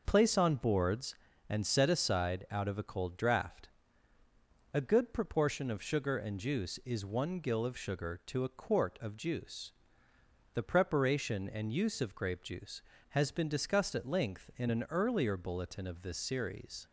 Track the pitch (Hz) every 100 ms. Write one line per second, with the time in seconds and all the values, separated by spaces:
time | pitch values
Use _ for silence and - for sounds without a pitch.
0 | - - 226 - 175 139 117 98 90 113
1 | - - - _ - 107 101 - 139 175
2 | - 92 90 92 - 104 101 101 - 95
3 | 90 87 117 113 - - - _ _ _
4 | _ _ _ _ _ _ _ 147 127 220
5 | 247 - 196 - 147 - 135 107 - 151
6 | 139 131 107 98 110 139 90 - 127 117
7 | 98 110 151 185 135 113 120 123 - 92
8 | 85 85 - 127 127 - - 208 92 -
9 | 113 107 165 139 104 - - _ _ _
10 | _ _ _ _ _ - - 180 190 151
11 | 131 143 - 101 98 107 107 131 220 -
12 | 107 - 92 90 - - - - - -
13 | _ 143 143 - 156 147 - 202 - 123
14 | 120 180 113 92 - - 123 113 - 170
15 | 226 233 113 98 90 90 87 - 92 85
16 | 90 85 - 131 101 - - - -